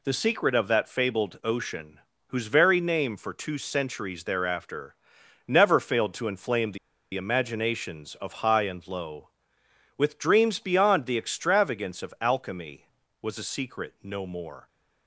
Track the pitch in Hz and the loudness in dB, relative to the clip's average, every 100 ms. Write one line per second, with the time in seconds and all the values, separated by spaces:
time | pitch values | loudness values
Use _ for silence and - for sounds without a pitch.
0 | - 131 226 220 147 123 101 110 - - | -2 0 0 0 2 2 4 2 2 -2
1 | 127 110 101 - 113 120 - 85 78 76 | 0 0 -2 -4 -4 -2 -4 -10 -12 -20
2 | _ _ _ 127 107 139 180 180 175 165 | _ _ _ -6 2 6 6 4 2 0
3 | 135 104 101 90 - 147 - 143 131 - | 0 -4 -8 -8 -6 -6 -4 -4 -4 -6
4 | 101 87 95 95 90 87 - 78 69 _ | -6 -6 -4 -2 0 -4 -6 -12 -12 _
5 | _ _ - _ - 143 196 156 - 123 | _ _ -20 _ 4 6 8 6 4 2
6 | 107 - 113 95 - 120 110 95 _ _ | 2 -2 -6 -4 0 0 0 -4 _ _
7 | _ 95 95 123 120 110 113 117 - 80 | _ -6 0 -2 0 -2 -2 -2 -8 -10
8 | 73 - 95 - 113 110 101 90 87 92 | -14 -10 -10 -2 4 4 2 -6 -8 -8
9 | 80 76 _ _ _ _ _ _ _ - | -6 -10 _ _ _ _ _ _ _ -2
10 | 147 - 151 208 226 202 190 180 208 185 | -2 0 2 4 4 0 0 4 4 4
11 | 127 120 - - 170 196 180 101 98 - | 2 -4 -2 -4 2 4 2 0 -6 -8
12 | 95 - 117 131 - 90 80 69 _ _ | -12 -4 0 0 -2 -10 -10 -16 _ _
13 | _ _ 110 104 101 - 127 - 78 _ | _ _ -8 -6 -8 -6 -8 -8 -10 _
14 | 98 98 92 87 82 69 - _ _ _ | -10 -8 -6 -8 -10 -14 -20 _ _ _